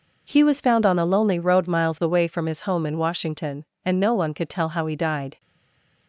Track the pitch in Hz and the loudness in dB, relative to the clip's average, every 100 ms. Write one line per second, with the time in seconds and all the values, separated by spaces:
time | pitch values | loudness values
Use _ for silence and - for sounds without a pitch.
0 | _ _ - 285 294 285 254 233 208 180 | _ _ 0 4 4 2 2 2 2 2
1 | 170 196 214 175 175 185 170 165 165 160 | 2 2 2 0 2 2 2 0 0 0
2 | 165 175 170 - 160 160 - 175 151 160 | 0 2 0 -2 -4 -4 -2 -2 -2 -2
3 | 160 175 160 156 151 143 - _ 180 185 | -2 -2 -6 -6 -6 -8 -14 _ -2 0
4 | 202 233 156 151 165 - 160 170 160 151 | 2 0 -2 -4 -6 -4 -4 -2 -4 -2
5 | 160 151 139 - _ _ _ _ _ _ | -2 -2 -6 -12 _ _ _ _ _ _